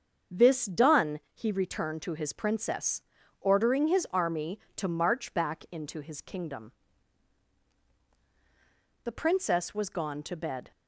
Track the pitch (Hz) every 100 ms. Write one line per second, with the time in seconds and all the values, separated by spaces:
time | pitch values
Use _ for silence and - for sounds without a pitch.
0 | _ _ _ 180 240 262 - 170 262 294
1 | 151 151 _ _ 220 196 185 - 160 156
2 | 180 156 151 - 214 220 - - - -
3 | _ _ _ _ 196 196 233 269 311 370
4 | - 185 170 165 156 208 _ - 180 170
5 | 170 170 - - 156 160 - 165 147 156
6 | 143 151 - 185 165 127 110 _ _ _
7 | _ _ _ _ _ _ _ _ _ _
8 | _ _ _ _ _ _ _ _ _ _
9 | - - 320 370 - 175 - 208 202 -
10 | 151 143 - 170 160 131 - _